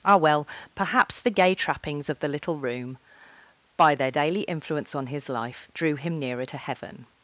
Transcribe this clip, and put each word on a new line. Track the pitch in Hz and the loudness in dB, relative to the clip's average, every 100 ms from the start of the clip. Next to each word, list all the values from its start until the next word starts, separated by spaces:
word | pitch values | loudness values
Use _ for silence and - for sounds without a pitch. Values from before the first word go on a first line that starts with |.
Ah | 190 202 | 6 6
well, | 156 151 147 - - | 6 4 0 -14 -16
perhaps | - 180 240 - - | -6 0 2 2 0
the | 247 | 0
gay | 196 185 | 4 4
trappings | 185 - 147 151 147 143 | 4 -2 -2 -4 -6 -4
of | 143 | -4
the | 147 | -4
little | 143 - 151 | -4 -4 -4
room, | 131 123 123 131 _ - - - _ _ _ - | -2 -4 -8 -12 _ -20 -20 -20 _ _ _ 4
by | 156 | 6
their | 143 131 | 6 0
daily | 147 151 190 | 2 0 0
influence | - 160 - 151 - | -4 -6 -4 -4 -4
on | 147 131 | -6 -6
his | 143 - | -6 -6
life, | 123 117 - - | -6 -6 -10 -16
drew | - 160 | -2 -2
him | 143 165 160 | -2 -4 -4
nearer | 131 123 | -4 -4
to | 131 139 | -6 -8
heaven. | - 127 92 104 120 _ | -8 -8 -10 -14 -20 _